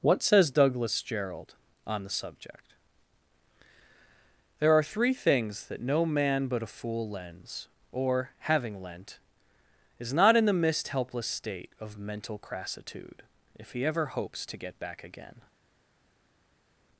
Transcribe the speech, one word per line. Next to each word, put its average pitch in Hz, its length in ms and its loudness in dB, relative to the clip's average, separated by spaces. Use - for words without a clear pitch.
'What 156 220 4
says 190 260 8
Douglas 127 540 4
Jerrold 95 500 -6
on 107 180 -4
the 98 60 -10
subject? - 680 -10
"There 156 160 6
are 156 80 6
three 240 300 0
things 120 520 0
that - 160 -10
no 147 240 2
man 139 420 2
but 123 160 -2
a 107 40 -6
fool 113 420 -4
lends, 90 580 -10
or, 131 480 0
having 120 420 -2
lent, 90 380 -12
is 120 120 -6
not 190 240 6
in 226 100 6
the 208 80 4
mist 165 340 2
helpless 139 400 -2
state - 520 -8
of 104 200 -10
mental 104 400 -8
crassitude - 840 -10
if - 200 -16
he 123 120 -2
ever 156 220 0
hopes - 400 -6
to - 100 -12
get 90 220 -10
back 87 240 -10
again. - 380 -16